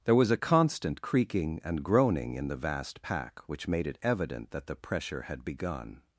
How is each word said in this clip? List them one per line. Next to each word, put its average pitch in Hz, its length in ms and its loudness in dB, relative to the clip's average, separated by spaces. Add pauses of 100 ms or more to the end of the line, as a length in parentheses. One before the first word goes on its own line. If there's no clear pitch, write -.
There 117 100 6
was 120 160 6
a 113 60 4
constant 156 680 2
creaking 85 640 0
and 80 200 -2
groaning 85 520 2
in 67 140 -4
the 71 60 -2
vast 71 460 -6
pack 65 480 -6
which 76 220 -8
made 85 180 0
it 69 160 -8
evident 76 480 -2
that 71 160 -8
the 73 80 -6
pressure - 480 -6
had 65 220 -10
begun. 65 560 -8 (180)